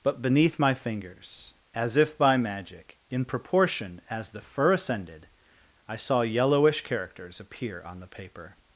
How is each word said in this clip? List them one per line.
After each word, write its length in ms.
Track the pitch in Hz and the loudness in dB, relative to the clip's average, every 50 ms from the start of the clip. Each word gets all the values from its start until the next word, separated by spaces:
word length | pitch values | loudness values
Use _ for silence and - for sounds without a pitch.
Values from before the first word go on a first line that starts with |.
| _ | _
"But 180 | 139 139 131 | -2 -2 0
beneath 360 | 120 131 131 147 160 165 - | 0 4 4 6 4 4 4
my 160 | - 143 135 127 | 2 2 2 2
fingers, 800 | - - 117 110 104 92 90 90 - - - - - - - _ _ _ _ - | 0 -4 -6 -6 -6 -8 -10 -16 -18 -18 -16 -16 -14 -16 -18 _ _ _ _ -6
as 200 | 117 117 120 107 | -4 -4 2 4
if 220 | 143 156 156 - | 4 4 4 4
by 200 | - 147 135 131 | 2 4 4 4
magic, 600 | 127 117 107 101 101 92 - 92 85 - - - _ _ _ | 4 2 -2 -4 -8 -10 -12 -16 -18 -20 -20 -20 _ _ _
in 160 | 127 127 127 | -4 -4 -4
proportion 760 | - - 120 - - - 185 185 175 - - 107 92 87 87 _ - | -2 -4 -8 -4 0 4 4 4 4 2 -6 -8 -10 -12 -16 _ -10
as 220 | 113 113 110 - | -8 -8 -8 -10
the 100 | - 104 | -14 -16
fur 320 | - - - - 139 170 190 | -16 -10 -2 2 4 4 4
ascended, 540 | 180 - - 123 104 90 82 82 78 - _ _ _ _ _ _ _ _ _ _ _ _ | 2 0 -4 -4 -4 -6 -10 -16 -18 -20 _ _ _ _ _ _ _ _ _ _ _ _
I 80 | - 110 | -12 -10
saw 260 | 113 - - 135 123 | -8 -2 0 2 2
yellowish 600 | 117 113 110 117 127 139 143 143 147 147 143 - | 2 2 2 2 4 4 4 6 6 4 4 2
characters 580 | - - 131 107 92 87 _ - 90 90 90 - | -4 -4 -4 -4 -4 -8 _ -16 -16 -16 -14 -16
appear 440 | 98 _ - - 127 110 95 85 82 | -16 _ -10 -8 -8 -8 -8 -10 -12
on 160 | 85 90 92 | -12 -14 -14
the 80 | 92 | -16
paper. 480 | 92 - - 98 92 _ - 82 87 104 _ _ _ _ | -16 -16 -16 -16 -16 _ -18 -18 -18 -20 _ _ _ _